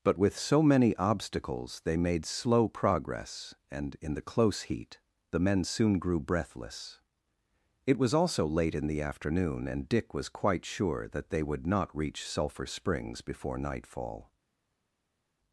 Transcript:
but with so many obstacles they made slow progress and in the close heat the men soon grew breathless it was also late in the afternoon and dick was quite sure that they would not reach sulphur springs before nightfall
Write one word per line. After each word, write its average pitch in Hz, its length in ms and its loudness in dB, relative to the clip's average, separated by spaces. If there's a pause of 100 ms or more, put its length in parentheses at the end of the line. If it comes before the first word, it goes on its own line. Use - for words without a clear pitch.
but 92 140 4
with 98 200 2
so 151 260 4
many 131 320 8
obstacles 80 880 -2
they 80 140 0
made 87 280 2
slow 117 420 2
progress - 840 -2 (160)
and 69 320 -6
in 78 140 -4
the 73 60 -6
close - 420 0
heat - 360 -10 (320)
the 82 80 0
men 95 240 2
soon 104 360 2
grew 85 200 0
breathless 71 800 -6 (840)
it 131 120 4
was 127 160 2
also 156 320 2
late 78 300 2
in 73 120 -2
the 76 140 0
afternoon 73 680 -2
and 67 220 -6
dick - 240 0
was 71 160 -4
quite 95 360 0
sure 67 440 -2
that 73 200 -6
they 80 140 0
would 71 240 -4
not 95 280 0
reach 76 320 -4
sulphur 73 380 -4
springs 60 560 -6
before 65 360 -6
nightfall 62 760 -8 (1200)